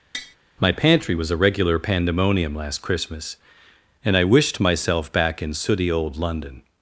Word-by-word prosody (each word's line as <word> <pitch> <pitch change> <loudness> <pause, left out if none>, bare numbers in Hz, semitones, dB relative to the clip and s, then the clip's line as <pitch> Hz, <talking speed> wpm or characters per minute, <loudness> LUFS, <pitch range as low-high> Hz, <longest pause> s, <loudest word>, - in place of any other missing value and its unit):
My - - +4
pantry 155 - +3
was 80 0 -4
a 85 - -1
regular 95 -4 +2
pandemonium 90 -2 0
last 75 -1 -6
Christmas, 80 -1 -5 0.7
and 100 -3 +3
I 90 - +4
wished 140 +10 +4
myself 85 -3 0
back 80 -2 0
in 75 -3 -6
sooty 90 +2 -1
old 80 -3 -3
London." 80 -6 -7
85 Hz, 150 wpm, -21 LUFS, 80-95 Hz, 0.7 s, My